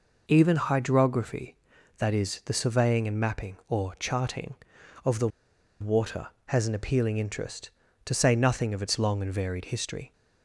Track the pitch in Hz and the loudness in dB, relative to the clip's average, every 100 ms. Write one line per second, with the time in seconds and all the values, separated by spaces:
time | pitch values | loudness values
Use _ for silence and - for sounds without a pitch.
0 | _ _ - 156 160 160 - 135 127 131 | _ _ 4 6 6 4 2 0 4 4
1 | 131 127 107 - 127 _ _ _ _ _ | 4 2 -4 -8 -12 _ _ _ _ _
2 | 110 107 98 - - 113 127 117 120 117 | 0 2 0 -4 -4 -2 0 2 4 2
3 | 110 107 110 - 101 95 _ 110 95 - | 0 -2 -2 -4 -10 -12 _ -4 -2 -6
4 | - 127 127 - - - - - - - | -4 -2 -2 -6 -10 -14 -20 -20 -20 -4
5 | 135 110 117 _ _ _ _ _ 104 110 | -2 0 -2 _ _ _ _ _ 0 2
6 | 110 - - _ - 127 110 107 - 131 | 0 -8 -12 _ -2 -2 0 -4 -2 0
7 | 113 107 104 - - - - _ _ _ | 0 -2 -4 -6 -10 -12 -18 _ _ _
8 | - - 135 117 127 - 117 101 98 - | -6 2 4 4 2 2 -4 -4 -4 0
9 | 107 101 98 98 92 90 - 117 - - | 0 0 -4 -4 -4 -6 -6 -8 -6 -10
10 | - _ _ _ | -14 _ _ _